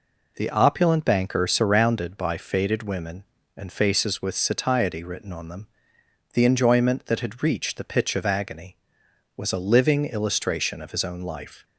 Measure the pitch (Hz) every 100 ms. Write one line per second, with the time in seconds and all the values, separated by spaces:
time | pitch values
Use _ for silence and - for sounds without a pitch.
0 | _ _ _ - 107 107 127 - 175 160
1 | 151 101 92 90 90 - 104 104 117 110
2 | 87 95 87 85 - 95 98 110 107 95
3 | 82 87 - _ _ - 92 - 104 98
4 | 104 - 98 - - 104 - 127 95 85
5 | 87 87 101 85 82 90 110 _ _ _
6 | _ _ _ - 120 127 123 123 123 127
7 | - 113 117 117 160 107 - - - 131
8 | - 98 98 98 98 80 90 _ _ _
9 | _ _ _ - 101 92 92 120 131 147
10 | 147 107 104 - - 82 - 80 78 -
11 | 90 90 90 76 76 - _